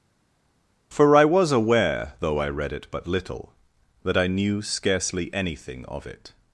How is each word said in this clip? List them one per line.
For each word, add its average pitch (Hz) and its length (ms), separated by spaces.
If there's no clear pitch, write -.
For 147 240
I 151 80
was 165 280
aware, 107 640
though 76 220
I 71 80
read 71 240
it - 180
but 71 160
little, 90 480
that 92 160
I 92 80
knew 101 340
scarcely 92 720
anything 71 540
of 69 180
it. - 280